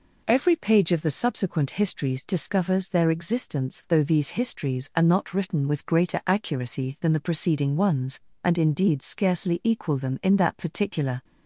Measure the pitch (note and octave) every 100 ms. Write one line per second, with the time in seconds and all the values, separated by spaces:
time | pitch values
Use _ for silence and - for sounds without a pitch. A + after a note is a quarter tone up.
0 | _ _ - B3+ - E4+ - A3 F#3 E3
1 | D#3 - B3 - F#3 E3 C#3 - G#3 -
2 | C3+ C3 - F3 - F#3+ F3+ F#3+ F#3 F3
3 | E3 E3 - B3 - C#3+ C3 - - D#3+
4 | D3 D#3 C#3+ - B3 - C#3 B2+ - -
5 | E3 F#3 - F#3 F#3+ D#3 C#3 D3 - E3
6 | F3 - - G3+ - C3+ B2 - C3 C#3
7 | E3 D#3 - D#3+ - D3 C#3 D3 G3+ C#3
8 | B2+ - - - F3 E3+ D#3 D3+ F#3+ C#3+
9 | - - F#3 F3+ F#3 E3+ A3+ A3 - C#3
10 | C3 C3+ F#3+ G3 F3 - - - G3+ -
11 | C3+ B2+ _ _